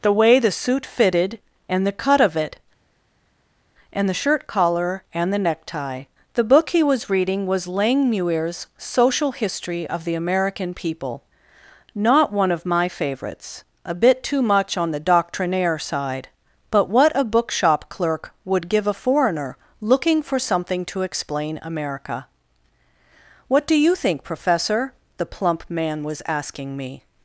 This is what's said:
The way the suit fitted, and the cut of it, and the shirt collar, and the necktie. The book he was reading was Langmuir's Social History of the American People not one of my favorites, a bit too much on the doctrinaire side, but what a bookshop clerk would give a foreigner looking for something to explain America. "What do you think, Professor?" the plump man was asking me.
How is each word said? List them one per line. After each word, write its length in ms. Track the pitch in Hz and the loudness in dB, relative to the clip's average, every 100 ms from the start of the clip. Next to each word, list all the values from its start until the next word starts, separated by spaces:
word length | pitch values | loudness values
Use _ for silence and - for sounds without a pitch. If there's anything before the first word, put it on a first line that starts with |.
The 100 | 208 | 2
way 280 | 202 220 262 | 4 6 6
the 120 | 226 | 4
suit 320 | - - 269 | 0 -2 -2
fitted, 560 | - - 202 175 190 226 _ _ - | -4 2 2 4 0 -4 _ _ -4
and 160 | 185 | -2
the 60 | 196 | -2
cut 300 | 202 277 285 | -2 2 4
of 140 | 208 | 4
it, 240 | 160 156 - _ _ _ _ _ _ _ _ _ _ _ _ _ | 2 -4 -8 _ _ _ _ _ _ _ _ _ _ _ _ _
and 180 | - 196 | -2 -2
the 100 | 180 | 0
shirt 300 | 285 302 - | 0 0 0
collar, 560 | 202 170 175 175 190 _ | 2 2 2 -2 -4 _
and 180 | 170 175 | -2 0
the 60 | 202 | 0
necktie. 680 | 185 156 - 156 139 131 131 _ _ | 0 -2 -6 -8 -6 -8 -12 _ _
The 100 | - | -2
book 260 | 220 277 320 | 4 4 4
he 120 | 339 | 2
was 280 | 294 262 - | 2 0 0
reading 360 | 190 185 190 190 | 0 0 -2 0
was 200 | 185 180 | -2 -2
Langmuir's 1000 | 185 214 269 269 214 175 160 165 170 - _ | -2 0 2 2 0 0 0 -2 -6 -14 _
Social 560 | - - 247 - 294 | -4 2 2 2 -4
History 560 | - 196 - - 170 170 | -2 -6 -6 -6 -6 -4
of 160 | 165 | -6
the 100 | 165 | -4
American 600 | 165 170 190 190 196 180 | -2 0 0 0 -2 -8
People 480 | 175 170 160 135 120 _ _ _ _ - - _ | -4 -6 -4 -6 -8 _ _ _ _ -20 -20 _
not 400 | 202 214 285 311 | -2 4 4 2
one 200 | 202 190 | 0 0
of 120 | 170 | 0
my 240 | 180 175 180 | -2 -2 -2
favorites, 760 | - 147 135 104 - - - _ _ | -2 -6 -4 -10 -10 -16 -18 _ _
a 80 | - | -10
bit 300 | 175 233 254 | 2 4 4
too 180 | - 285 | -2 -2
much 360 | 233 202 196 185 | 2 2 0 -2
on 160 | 170 | -2
the 80 | 151 | -2
doctrinaire 760 | 160 175 165 - 180 185 175 156 | 4 4 2 -4 -2 0 0 -2
side, 500 | - 147 139 131 - _ _ _ _ | -4 -4 -4 -6 -10 _ _ _ _
but 180 | 214 160 | 0 4
what 220 | 226 302 - | 4 4 2
a 80 | |
bookshop 640 | 240 226 233 - 165 151 - | 2 0 0 0 2 2 -2
clerk 440 | - 170 160 - _ | -4 -2 -2 -8 _
would 240 | 190 185 175 | -2 -2 0
give 180 | 214 202 | 0 0
a 80 | |
foreigner 600 | 196 254 285 254 160 139 - _ _ | -2 0 2 2 0 -6 -10 _ _
looking 420 | 214 269 330 311 | 2 2 4 0
for 160 | - 262 | 0 -4
something 460 | - 180 180 180 | 0 -2 0 -4
to 180 | 175 190 | -4 -4
explain 560 | 185 - - 147 151 156 | -4 -6 -6 -4 -4 -6
America. 680 | 165 160 143 139 - 123 - _ _ _ _ _ _ _ _ _ _ _ _ | -6 -6 -6 -8 -8 -10 -10 _ _ _ _ _ _ _ _ _ _ _ _
"What 180 | 277 294 | 0 2
do 80 | |
you 220 | 311 311 370 | 2 4 2
think, 260 | 214 147 | -2 -2
Professor?" 680 | - 165 - 170 - 214 262 _ _ - | -6 -4 0 0 0 -2 -4 _ _ -10
the 100 | 165 | -8
plump 380 | - 185 165 - | -2 -2 -2 -4
man 360 | 170 160 151 | -4 -4 -4
was 180 | 147 151 - | -6 -8 -4
asking 500 | 151 143 - 135 139 | -4 -6 -10 -10 -8
me. 260 | 131 135 _ _ | -10 -12 _ _